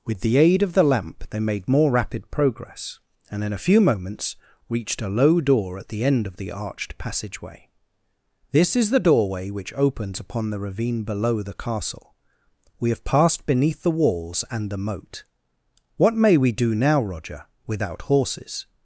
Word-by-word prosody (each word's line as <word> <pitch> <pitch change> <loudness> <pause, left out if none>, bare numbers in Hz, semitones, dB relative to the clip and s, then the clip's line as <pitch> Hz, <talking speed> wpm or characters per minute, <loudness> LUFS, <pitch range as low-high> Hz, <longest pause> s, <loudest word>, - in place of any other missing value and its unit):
With 110 -4 -5
the 115 +2 +2
aid 175 +6 +6
of 185 -4 -1
the 185 - +6
lamp, 120 - -1
they 110 - -6
made 105 -3 -3
more 145 +2 +4
rapid 115 -4 -2
progress, 130 -5 -3 0.3
and 105 0 -6
in 105 0 -3
a 100 - -8
few 195 +5 +7
moments, 105 - 0 0.3
reached 115 -1 -3
a 105 - -4
low 140 - +4
door 115 - +1
at 95 - -14
the 110 +1 -5
end 130 -5 +2
of 95 -2 -10
the 95 - -8
arched 100 -1 -8
passageway. - - -8 0.8
"This 160 - +4
is 235 -4 +3
the 260 -2 +2
doorway 100 - +2
which 100 -2 -8
opens 115 -9 -1
upon 110 +3 -5
the 105 -1 -5
ravine 115 +4 -4
below 110 +1 -2
the 100 0 -10
castle. 110 +2 -6 0.6
We 120 - 0
have 115 - -3
passed 160 +4 +3
beneath 145 +2 +1
the 165 -2 +1
walls 85 - 0
and 105 -4 -5
the 100 - -5
moat. 100 -1 -8 0.7
What 210 +7 +4
may 220 -4 +6
we 130 -5 +4
do 115 0 0
now, 140 +5 +3
Roger, 90 -6 -10 0.2
without 105 -6 -5
horses?" 140 -2 -1
115 Hz, 180 wpm, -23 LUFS, 100-145 Hz, 0.8 s, few